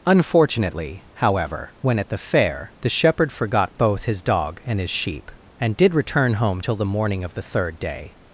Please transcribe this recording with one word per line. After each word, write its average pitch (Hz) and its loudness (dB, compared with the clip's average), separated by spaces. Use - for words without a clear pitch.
Unfortunately, 110 2
however, 90 -2
when 120 2
at 98 -4
the 104 -4
fair, 85 0
the 120 0
shepherd 160 2
forgot 104 -2
both 104 2
his 101 -4
dog 85 -2
and 110 -2
his 87 -4
sheep, - -4
and 110 -2
did 180 4
return 135 0
home 101 0
till 110 -2
the 101 -2
morning 98 -2
of 85 -10
the - -8
third 85 -4
day. 76 -10